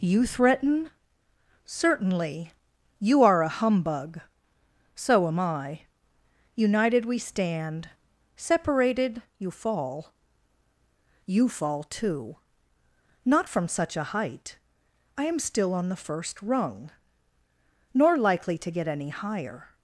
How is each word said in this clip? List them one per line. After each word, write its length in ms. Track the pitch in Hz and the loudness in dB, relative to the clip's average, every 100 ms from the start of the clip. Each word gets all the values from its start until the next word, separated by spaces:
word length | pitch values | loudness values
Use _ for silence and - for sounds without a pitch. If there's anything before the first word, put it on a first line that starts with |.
"You 220 | 175 202 | 2 2
threaten?" 640 | 254 - 247 262 277 302 320 _ _ _ _ _ _ _ | 2 4 4 4 2 0 -2 _ _ _ _ _ _ _
"Certainly. 880 | - - 330 311 185 180 160 151 165 _ _ _ _ _ | -16 0 0 2 0 0 -2 -6 -12 _ _ _ _ _
You 220 | 208 277 | 2 6
are 220 | 233 180 | 8 6
a 40 | 160 | 2
humbug. 720 | - 226 202 160 147 147 165 - _ _ _ _ _ _ | 0 2 2 0 -4 -8 -14 -20 _ _ _ _ _ _
So 320 | - - 226 170 | -10 2 4 4
am 120 | 165 | 0
I. 420 | 180 156 139 151 _ _ _ _ _ _ _ | -2 -4 -8 -14 _ _ _ _ _ _ _
United 500 | - 214 214 233 247 | 0 2 4 4 2
we 140 | 233 247 | 0 -6
stand. 680 | - - 180 165 160 160 165 _ _ _ _ | -4 -4 -2 -4 -6 -8 -12 _ _ _ _
Separated, 880 | _ - 330 330 269 254 247 254 226 _ _ | _ 0 0 2 2 2 2 -2 -4 _ _
you 140 | 190 | -10
fall." 600 | - 226 202 131 143 - _ _ _ _ _ _ _ _ _ _ _ - | -6 -4 -4 -4 -8 -14 _ _ _ _ _ _ _ _ _ _ _ -2
"You 200 | 190 247 | 2 2
fall, 360 | - 151 147 | 0 -4 -4
too." 540 | 151 - 214 147 113 151 _ _ _ _ _ _ _ _ | -8 -4 -4 -4 -8 -16 _ _ _ _ _ _ _ _
"Not 220 | 254 302 - | 2 2 2
from 220 | 208 170 | -4 -2
such 300 | - 165 165 | -4 -4 -4
a 180 | 147 208 | -4 -4
height. 420 | 180 123 - - _ _ _ _ _ - | -6 -8 -18 -20 _ _ _ _ _ -6
I 80 | 302 | -4
am 120 | 339 | -2
still 360 | - - 185 | -2 -2 0
on 160 | 180 180 | -2 -4
the 80 | 185 | -6
first 440 | - 156 175 - | -8 -8 -8 -10
rung." 500 | 202 262 160 98 151 _ _ _ _ _ _ _ _ _ _ | -4 -2 -2 -6 -18 _ _ _ _ _ _ _ _ _ _
"Nor 240 | 254 311 330 | 4 4 6
likely 400 | 214 180 - 165 | 2 2 -2 -6
to 140 | 180 | -4
get 160 | 170 160 | -4 -4
any 220 | 147 143 | -4 -6
higher." 680 | - 202 214 123 90 - _ | -8 -8 -6 -8 -12 -20 _